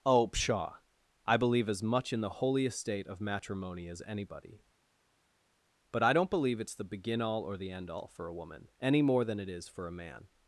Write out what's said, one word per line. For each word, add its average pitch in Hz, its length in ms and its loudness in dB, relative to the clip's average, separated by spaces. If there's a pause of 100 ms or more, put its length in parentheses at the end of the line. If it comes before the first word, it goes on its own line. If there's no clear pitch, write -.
"Oh, 123 220 8
pshaw! - 540 0 (480)
I 117 100 6
believe 120 320 4
as 101 140 -2
much 120 280 2
in 113 100 0
the 101 200 -4
holy 131 240 2
estate 104 400 -4
of 95 160 -10
matrimony 95 680 -6
as 87 200 -10
anybody, 92 560 -10 (1300)
but 117 100 2
I 117 100 8
don't 175 180 4
believe 127 300 2
it's - 140 -8
the 107 100 -8
begin 110 380 -2
all 110 220 -2
or 98 120 -4
the 92 140 -6
end 92 180 -8
all 85 200 -8
for - 180 -10
a 85 80 -8
woman, 82 360 -12 (100)
any 139 200 4
more 127 240 6
than 110 140 -2
it 98 100 -6
is 87 200 -8
for 90 180 -8
a 85 60 -8
man. 85 340 -12 (220)